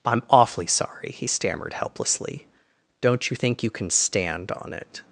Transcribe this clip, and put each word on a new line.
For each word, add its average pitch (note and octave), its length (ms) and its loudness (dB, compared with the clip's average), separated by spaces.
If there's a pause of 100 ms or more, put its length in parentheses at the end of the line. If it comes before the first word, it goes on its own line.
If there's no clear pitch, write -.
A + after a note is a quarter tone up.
"I'm A#2 240 4
awfully A2+ 380 6
sorry," - 440 -4
he - 160 -8
stammered - 480 -4
helplessly. - 720 -4 (540)
"Don't B2 280 2
you B2+ 60 -4
think B2 280 0
you A2+ 60 0
can F#2 200 -6
stand F2 600 0
on - 220 -8
it?" - 380 -14